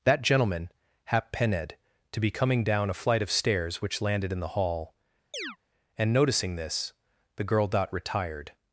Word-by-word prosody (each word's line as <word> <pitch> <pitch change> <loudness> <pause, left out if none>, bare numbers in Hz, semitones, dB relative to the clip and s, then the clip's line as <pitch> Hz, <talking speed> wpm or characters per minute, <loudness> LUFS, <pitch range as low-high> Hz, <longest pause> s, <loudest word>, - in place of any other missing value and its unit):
That 130 - +5
gentleman 115 -10 +3 0.4
hap 115 -1 0
pened 105 -10 -1 0.4
to - - -5
be 110 -1 +2
coming 130 0 +2
down 105 -2 +1
a - - -1
flight 115 +3 +1
of 105 - -2
stairs 90 -6 +1
which 100 - -3
landed 100 -2 0
in 95 - -3
the' - - -6
hall, 85 -5 -2 1.0
and, 110 +1 +2
noticing 130 -10 +4
this, 80 -2 -3 0.4
the 105 - -2
girl 105 +1 +3
dot 95 -1 0
retired. 90 -5 -5
105 Hz, 165 wpm, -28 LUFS, 90-115 Hz, 1.0 s, That